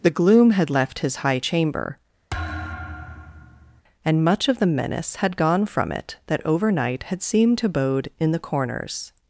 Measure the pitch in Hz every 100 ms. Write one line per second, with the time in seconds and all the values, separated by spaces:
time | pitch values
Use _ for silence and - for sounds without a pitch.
0 | 175 - 175 226 240 196 160 139 131 -
1 | 143 - 139 131 - 170 160 - - -
2 | _ _ _ - - - - - - -
3 | - - - - - - - _ _ _
4 | 160 160 160 202 - 247 185 139 - -
5 | - - 190 180 160 180 208 - 85 -
6 | - - - 156 - 160 214 175 123 127
7 | - 180 - 220 226 240 226 147 135 135
8 | - _ 160 165 - 143 123 117 - -
9 | - _